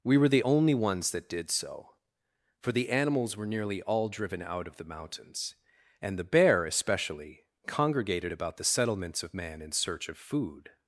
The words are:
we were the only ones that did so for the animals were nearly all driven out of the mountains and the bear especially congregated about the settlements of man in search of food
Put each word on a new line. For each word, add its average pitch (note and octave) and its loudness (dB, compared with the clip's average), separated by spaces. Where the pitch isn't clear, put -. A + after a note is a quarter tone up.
we C3 6
were C#3+ 8
the C3+ 6
only D3+ 4
ones G2 2
that - -6
did E2+ -6
so - -6
for B2 -2
the A#2+ 0
animals B2+ 0
were G#2+ -6
nearly G#2 -2
all A2 0
driven F#2+ -6
out F2 -6
of D#2+ -16
the E2 -12
mountains D#2+ -10
and G2 -6
the F2 -6
bear C3 6
especially D#2 -4
congregated G2+ 0
about E2 -6
the A#2+ -10
settlements G2+ 0
of - -10
man E2 -8
in D#2 -10
search - -4
of D#2+ -14
food G#2 -6